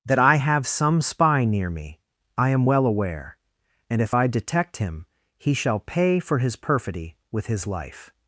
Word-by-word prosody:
"That 135 -1 +2
I 135 +4 +7
have 150 -2 +1
some 155 +5 +2
spy 150 -5 +3
near 100 -5 -1
me, 75 -2 -11 0.4
I 125 +2 +2
am 130 -1 +2
well 135 0 +4
aware; 95 - -3 0.5
and 115 0 0
if 115 +1 -3
I 125 +1 +3
detect 170 +9 -2
him, 85 -7 -6 0.3
he 145 - 0
shall 110 -5 -1
pay 180 - +1
for 150 -4 -1
his 125 -3 -1
perfidy 90 - -4
with 110 -2 -6
his 110 -4 -3
life." 95 -6 -9
125 Hz, 180 wpm, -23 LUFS, 100-145 Hz, 0.5 s, I